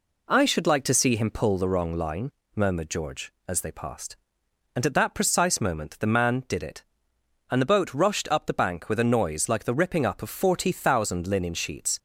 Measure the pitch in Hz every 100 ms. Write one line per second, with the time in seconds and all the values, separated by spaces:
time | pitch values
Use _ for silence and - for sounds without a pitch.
0 | _ _ - 226 285 - 170 143 - 127
1 | 135 110 110 - 117 92 92 92 85 85
2 | 80 82 131 _ _ - 101 87 80 -
3 | 76 65 - _ - 92 80 - 69 -
4 | - - _ _ _ _ _ - 143 170
5 | 208 - 208 - 175 - 101 78 78 -
6 | 107 117 120 123 - 92 76 - _ _
7 | _ _ _ _ _ 127 135 202 160 131
8 | 196 196 - 151 - 147 104 87 - 107
9 | 117 120 90 78 - 110 - 123 180 175
10 | 117 - 110 - 190 180 190 - 165 127
11 | 104 90 90 98 87 82 - 76 - -